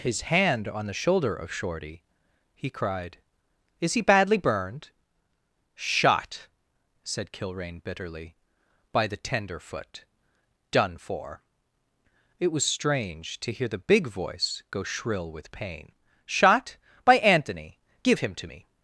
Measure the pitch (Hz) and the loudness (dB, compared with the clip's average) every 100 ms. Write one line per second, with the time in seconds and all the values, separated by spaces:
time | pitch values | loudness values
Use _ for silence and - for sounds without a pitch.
0 | 127 113 - 170 190 120 104 104 104 - | -2 -4 0 2 2 0 -4 -8 -8 -2
1 | - 190 127 87 82 - 95 80 76 82 | 2 2 0 -4 -8 -8 -6 -8 -12 -16
2 | _ _ _ _ _ _ 135 - 107 95 | _ _ _ _ _ _ -10 -4 -4 -4
3 | 87 - _ _ _ _ _ _ 170 240 | -8 -16 _ _ _ _ _ _ -2 2
4 | 208 196 196 214 139 104 92 123 - _ | 6 6 6 2 2 0 -4 -12 -16 _
5 | _ _ _ _ _ _ _ - - - | _ _ _ _ _ _ _ -10 -2 2
6 | 139 98 - - - _ _ _ _ _ | 4 4 -2 -18 -18 _ _ _ _ _
7 | - - 98 - 98 92 87 85 - 90 | -10 -8 -8 -8 -8 -6 -10 -10 -10 -10
8 | 90 80 82 _ _ _ _ _ _ 113 | -10 -10 -14 _ _ _ _ _ _ 0
9 | 107 104 - 120 101 82 - 80 - - | 0 -4 -4 -4 -4 -12 -10 -12 -12 -20
10 | _ _ _ _ _ _ _ 131 98 82 | _ _ _ _ _ _ _ 2 2 -4
11 | - 87 69 76 _ _ _ _ _ _ | -8 -8 -8 -14 _ _ _ _ _ _
12 | _ _ _ _ 175 156 - - 147 143 | _ _ _ _ -2 0 -2 0 0 0
13 | 98 80 82 - - 113 123 104 - 214 | -4 -10 -12 -8 -8 -4 -4 -4 4 4
14 | 147 95 82 - - - _ 101 95 - | 4 -6 -8 -4 -6 -6 _ -8 -6 -6
15 | 117 101 82 78 - - 101 78 78 _ | -4 -4 -6 -10 -16 -12 -10 -10 -18 _
16 | _ _ - - 190 233 - - _ _ | _ _ -6 4 6 6 0 -20 _ _
17 | - 254 214 170 - 85 76 _ _ _ | 6 8 8 4 2 -10 -12 _ _ _
18 | 254 240 113 90 90 69 _ _ | 2 2 0 -6 -14 -16 _ _